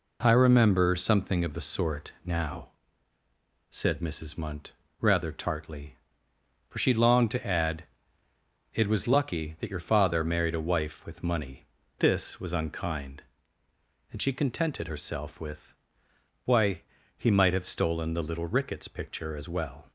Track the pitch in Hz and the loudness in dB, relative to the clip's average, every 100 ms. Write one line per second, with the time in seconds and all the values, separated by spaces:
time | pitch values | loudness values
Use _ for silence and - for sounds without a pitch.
0 | _ _ 123 120 127 123 110 92 90 87 | _ _ 4 6 8 8 6 6 4 2
1 | - 104 - 90 85 73 - - 82 73 | 2 2 2 0 0 -4 -6 -2 -2 -2
2 | - - 87 85 76 - - _ _ _ | -10 -12 -4 -2 -2 -6 -14 _ _ _
3 | _ _ _ _ _ _ _ - 95 78 | _ _ _ _ _ _ _ -2 0 0
4 | 82 76 78 - 76 76 - _ _ _ | -4 -4 -8 -6 -6 -6 -12 _ _ _
5 | 110 92 82 76 - 78 - 73 73 - | 2 2 0 -4 -4 -4 -8 -10 -12 -16
6 | _ _ _ _ _ _ _ 110 - 113 | _ _ _ _ _ _ _ -2 0 4
7 | 117 123 113 - 107 87 80 82 - _ | 4 4 2 -2 -2 0 0 -4 -12 _
8 | _ _ _ _ _ _ _ - 101 104 | _ _ _ _ _ _ _ -2 0 0
9 | 120 139 139 82 78 80 110 90 - 110 | 2 0 0 -4 -6 -8 -8 -8 0 2
10 | 95 85 80 85 82 80 80 85 78 - | 4 2 0 0 0 -2 0 0 -2 -8
11 | - - 87 82 69 65 _ _ _ _ | -16 -6 -2 -2 -4 -12 _ _ _ _
12 | 147 90 - - 92 82 80 - 87 78 | 0 2 -4 -6 -4 -2 -2 -4 -4 -4
13 | 67 67 _ _ _ _ _ _ _ _ | -8 -14 _ _ _ _ _ _ _ _
14 | _ 107 - 123 139 - 165 - - 76 | _ -4 -4 -2 -6 -2 -4 -4 -8 -6
15 | - 73 76 - 78 73 - _ _ _ | -6 -6 -6 -8 -10 -10 -16 _ _ _
16 | _ _ _ _ - 120 104 90 _ _ | _ _ _ _ 2 4 4 -2 _ _
17 | _ _ 120 101 92 92 - - 85 82 | _ _ 4 6 6 2 -4 -2 0 0
18 | 82 82 78 82 85 117 139 78 - - | -2 -2 -2 -4 -2 -2 -4 -10 -10 -10
19 | 85 - 80 76 80 85 76 71 - | -8 -8 -6 -8 -4 -4 -4 -10 -20